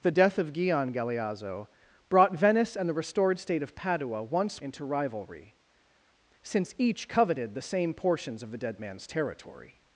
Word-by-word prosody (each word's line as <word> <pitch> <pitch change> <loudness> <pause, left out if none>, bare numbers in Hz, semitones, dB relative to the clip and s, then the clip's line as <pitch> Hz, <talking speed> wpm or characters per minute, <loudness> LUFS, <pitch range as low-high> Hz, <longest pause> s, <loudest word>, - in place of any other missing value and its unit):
The 180 - +3
death 190 +3 +6
of 165 -6 0
Gian 160 -6 +1
Galeazzo 105 -4 -4 0.4
brought 185 0 +7
Venice 215 +5 +4
and 185 -3 -1
the 165 - 0
restored 185 +4 +1
State 175 -4 -2
of 145 - -8
Padua 140 - -3
once 180 - -2
into 140 +1 -10
rivalry, 135 -9 -5 0.9
since 190 -5 -2
each 240 -6 0
coveted 155 - +2
the 135 - -7
same 175 -4 -1
portions 160 -11 -2
of 115 -2 -12
the 120 - -8
dead 110 -1 -6
man's 100 -3 -11
territory. - - -7
160 Hz, 165 wpm, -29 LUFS, 120-185 Hz, 0.9 s, brought